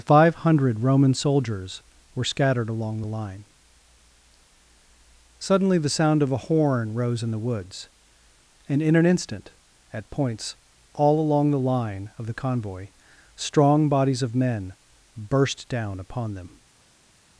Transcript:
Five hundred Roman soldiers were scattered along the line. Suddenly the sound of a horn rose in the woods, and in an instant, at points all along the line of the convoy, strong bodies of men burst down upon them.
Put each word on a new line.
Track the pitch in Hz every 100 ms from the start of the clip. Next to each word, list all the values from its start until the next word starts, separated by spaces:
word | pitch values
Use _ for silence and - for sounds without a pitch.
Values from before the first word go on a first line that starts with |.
Five | - 151 165 -
hundred | 165 160 135 110
Roman | 127 135 135
soldiers | 127 147 139 113 101 92 - _ _ _
were | 127
scattered | 120 - 139 123 113
along | 113 110 110
the | 107
line. | 110 104 95 104 _ _ _ _ _ _ _ _ _ _ _ _ _ _ _ _ _ _ _
Suddenly | - 190 190 180
the | 147
sound | - 156 156
of | 143
a | 131 -
horn | 160 147 127 110
rose | 110 120 117
in | 117
the | 110
woods, | 117 110 92 - - _ _ _ _ _ _ _ -
and | 143
in | 156 165
an | 170
instant, | 180 - 101 - _ _ _ _
at | 113 -
points | - 131 110 - - _ _ _
all | - 147 151
along | 156 147 147
the | 143
line | 127 127 110 98 104 -
of | 113
the |
convoy, | - 131 123 104 92 98 _ _ _ _ -
strong | - - 143 151 151
bodies | 139 135 127
of | 127
men | 123 127 113 92 - _ _ _ -
burst | 104 135 135 - -
down | 123 107 95
upon | 92 127 110
them. | 98 87 - _ _ _ _ _ _ _